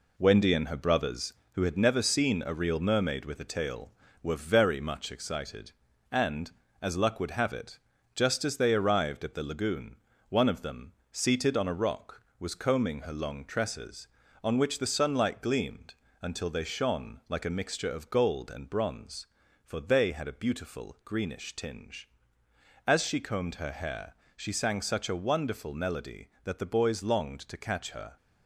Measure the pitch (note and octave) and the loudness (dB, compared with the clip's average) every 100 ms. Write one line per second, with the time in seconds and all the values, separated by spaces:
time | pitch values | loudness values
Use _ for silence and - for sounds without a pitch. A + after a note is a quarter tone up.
0 | _ _ F#2 G2+ G2 E2 D#2 D2 E2+ E2 | _ _ 8 8 8 4 2 -2 4 4
1 | C#2+ B1 - - _ - F2+ E2 A#2 B2+ | 2 -4 -8 -12 _ 0 0 4 4 4
2 | - - C#3 F#2 - D#2+ E2+ D#2+ F#2 A2 | 0 2 2 0 -2 -2 0 2 2 2
3 | F2 C#2 D2 D2 C#2+ E2+ D2 A#1 - _ | 2 -2 -6 -10 -6 -4 -4 -4 -12 _
4 | - _ E2 D#2 D2+ A2+ A2+ C#2 D2+ C#2+ | -20 _ -4 -4 4 6 6 2 -4 -6
5 | - C2 - D#2 C#2 A1 G#1 _ _ _ | -8 -10 -8 -6 -8 -12 -16 _ _ _
6 | _ B2+ G2 D2 E2+ _ _ _ F#2+ F2 | _ 0 0 -2 -8 _ _ _ -4 0
7 | A2 A2 E2+ G2+ A#2 B1+ - - _ _ | 0 0 -4 -2 -2 -4 -12 -18 _ _
8 | _ - B2+ - D3+ - A#2+ A2 G2+ G2+ | _ 0 2 2 -2 2 4 4 4 4
9 | D2+ C#2 D#2 - D2 D2+ G#2+ D#2 A1 A#1 | 2 -4 -8 -6 -6 -2 -2 -2 -8 -18
10 | _ _ _ G#2 B2 E2+ D#2 B1 B1 _ | _ _ _ 2 4 2 -6 -10 -16 _
11 | _ - - B2+ C#3 B2+ F#2 F2 G#2+ - | _ -2 2 4 2 2 0 0 -2 -2
12 | - - _ _ F2 - C3+ C3 G2+ D2 | -12 -20 _ _ -8 -2 0 2 2 -2
13 | D2+ D2+ D2+ C#2+ C#2 - A2 C#2+ A1 - | -8 -6 -6 -6 -6 -4 -4 -6 -12 -14
14 | - _ _ _ A2+ B2 C#3 - B2+ - | -20 _ _ _ 0 2 2 0 -2 2
15 | D3 C3+ G#2 - A#2 C3 D#2 A1 - - | 2 4 2 0 0 0 -2 -8 -20 -20
16 | _ _ F2 E2+ F2 E2 D#2+ - C3+ E2 | _ _ -8 -4 -2 -2 -4 -2 0 0
17 | A1+ A1 _ E2+ - F#2 F#2+ - F#2 D#2 | -6 -16 _ -4 -2 -2 -4 -4 -4 -4
18 | - B2 A#2+ C#2 B1 A#1 C#2 G#2 G#2 B1 | 0 4 4 2 -8 -12 -4 -2 -2 -4
19 | A1 - - _ _ _ _ F2 D#2 C3+ | -14 -16 -16 _ _ _ _ -10 2 4
20 | G#2 D2+ C#2+ C#2 A#2 A#2+ E2+ C2 G#1+ - | 4 0 -8 -2 -2 -2 -6 -12 -12 -14
21 | - A2 F#2+ - - - D#2+ A#1 - - | -4 -2 -2 -6 -12 -10 -10 -10 -14 -16
22 | - _ _ _ _ _ _ - - D#3 | -18 _ _ _ _ _ _ -4 2 4
23 | - D#3 - G2+ F2+ - D2+ C#2 E2 A#1 | 4 -2 0 -2 -2 -4 -6 -6 -6 -6
24 | G1+ _ _ - - G2+ A2+ G2+ - G#2+ | -10 _ _ -10 -6 -2 0 -2 -2 -2
25 | - F#2 G2+ D#3+ C#3 G#2 D#2+ D2 F2+ D#2 | -2 -2 0 0 0 -4 -6 -2 -2 -2
26 | C2+ G#1 - _ - F2+ F#2 A2+ A#2 A2 | -6 -14 -18 _ -8 -6 0 4 4 2
27 | G2+ A2+ C#2+ C2+ - - - F#2 - B1+ | 2 0 0 -10 -12 -10 -6 -6 -6 -12
28 | G#1 - _ _ | -14 -16 _ _